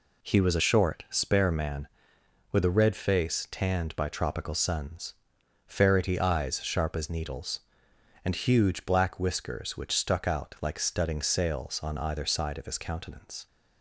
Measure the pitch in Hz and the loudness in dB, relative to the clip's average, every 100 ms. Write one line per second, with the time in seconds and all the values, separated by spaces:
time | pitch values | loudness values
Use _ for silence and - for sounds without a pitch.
0 | _ _ - 101 92 82 - 113 87 - | _ _ 2 4 4 2 4 4 4 0
1 | - - - 101 95 80 76 71 71 _ | -6 -6 2 2 4 2 -2 -4 -8 _
2 | _ _ _ _ _ 101 90 98 110 104 | _ _ _ _ _ 2 2 4 4 2
3 | - 95 82 - - - 95 92 82 - | 0 2 2 -4 -8 -4 -2 0 -2 -2
4 | 76 - 76 - - 78 - 80 71 82 | -4 -2 -2 -2 -6 -2 -2 -2 -4 -10
5 | - - _ _ _ _ _ - 98 95 | -14 -16 _ _ _ _ _ 4 6 6
6 | 92 85 92 82 69 - - - 80 80 | 2 0 2 2 -2 -4 -4 -2 0 -2
7 | 76 82 80 65 - - _ _ _ _ | -4 -6 -6 -8 -8 -10 _ _ _ _
8 | _ _ 90 90 - 123 98 87 - 92 | _ _ -4 -2 2 4 4 2 2 2
9 | 95 - 90 - - 58 - - - - | 2 0 -2 -2 -6 -8 -8 -8 -2 -2
10 | - 92 - 76 69 - 73 - - - | 0 0 0 -2 -6 -6 -6 -2 -4 0
11 | 82 76 - - 87 71 - - 76 76 | -2 0 -2 0 0 -2 -6 -6 -4 -2
12 | 76 76 71 - 76 73 - - - 85 | -2 -2 -2 -2 -2 -4 -8 -8 -6 -6
13 | - - - - - _ _ _ | -8 -14 -14 -16 -16 _ _ _